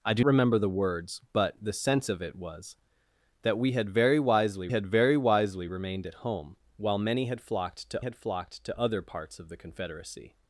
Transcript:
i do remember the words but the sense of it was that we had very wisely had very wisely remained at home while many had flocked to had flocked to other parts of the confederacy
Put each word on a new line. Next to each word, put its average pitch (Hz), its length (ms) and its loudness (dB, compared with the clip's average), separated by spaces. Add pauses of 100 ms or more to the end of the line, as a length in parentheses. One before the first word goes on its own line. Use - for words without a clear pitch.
i 110 100 0
do 113 100 4
remember 127 340 6
the 101 120 2
words 92 520 -2 (100)
but 98 300 0
the 104 120 -4
sense 139 360 0
of 90 120 -4
it 82 140 -8
was 82 400 -14 (680)
that 107 160 2
we 127 140 2
had 110 180 0
very 123 300 4
wisely 107 480 2
had 101 180 -2
very 120 300 6
wisely 104 500 2
remained 92 400 -6
at 85 100 -12
home 90 400 -6 (200)
while 104 220 0
many 117 280 0
had 120 160 -6
flocked - 480 -6
to 120 160 -6
had 120 160 -8
flocked - 480 -8
to - 160 -8
other 113 220 0
parts - 380 -12
of 85 100 -16
the 85 80 -14
confederacy - 760 -12 (160)